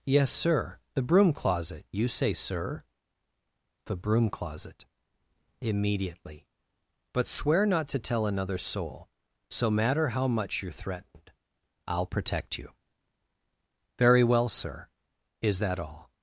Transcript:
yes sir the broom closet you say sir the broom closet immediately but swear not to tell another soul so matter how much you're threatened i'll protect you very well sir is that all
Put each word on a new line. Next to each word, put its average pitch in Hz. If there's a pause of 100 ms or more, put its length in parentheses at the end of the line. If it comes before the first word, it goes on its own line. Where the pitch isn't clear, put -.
yes 139
sir 131 (160)
the 135
broom 175
closet 87
you 104
say -
sir 98 (1000)
the 98
broom 107
closet 82 (760)
immediately 101 (640)
but 123
swear 170
not 170
to 135
tell 113
another 95
soul 82 (400)
so -
matter 127
how 131
much 110
you're 90
threatened - (520)
i'll 90
protect -
you - (1200)
very 123
well 120
sir 76 (540)
is 101
that 92
all 78 (140)